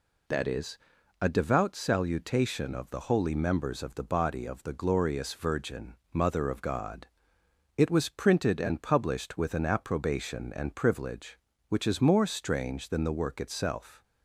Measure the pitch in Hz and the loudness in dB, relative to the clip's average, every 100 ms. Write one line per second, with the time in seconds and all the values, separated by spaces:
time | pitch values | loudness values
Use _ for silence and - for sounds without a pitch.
0 | _ _ _ 71 67 65 78 - _ _ | _ _ _ -2 0 -2 -6 -14 _ _
1 | _ _ 92 87 82 135 202 - - 95 | _ _ 2 2 4 4 2 -2 0 0
2 | 87 82 - 127 127 - 67 64 65 65 | 2 -2 0 0 0 -2 -6 -6 -8 -10
3 | - 117 85 78 82 90 71 62 71 - | 0 2 2 0 2 0 0 -6 -8 -8
4 | 71 85 80 65 62 65 76 67 90 92 | -2 0 0 -2 -8 -8 -10 -4 2 2
5 | 85 69 67 - 82 78 - 67 64 - | 2 -2 -6 -4 -2 -2 -4 -12 -14 -18
6 | _ 82 87 85 69 64 - 65 53 62 | _ 0 2 2 -2 -2 -4 -4 -6 -12
7 | - _ _ _ _ _ _ - 156 170 | -18 _ _ _ _ _ _ 2 4 4
8 | - - 202 185 117 85 85 82 - 147 | 0 2 4 6 4 0 0 -2 2 2
9 | 82 64 - - 80 82 80 107 - 82 | 2 -2 -4 -2 0 0 2 0 0 -2
10 | 76 69 - - 62 50 73 - 123 - | 0 -2 -4 -8 -8 -6 -6 2 0 2
11 | 65 60 - - _ _ _ 107 113 98 | -6 -8 -14 -20 _ _ _ -2 0 4
12 | 135 202 214 - - 71 64 67 - 82 | 4 6 2 -4 -2 -2 -2 -6 -4 -2
13 | 80 78 73 - - - 95 64 - - | 0 0 -4 -6 -10 -4 -4 -4 -10 -20
14 | _ _ | _ _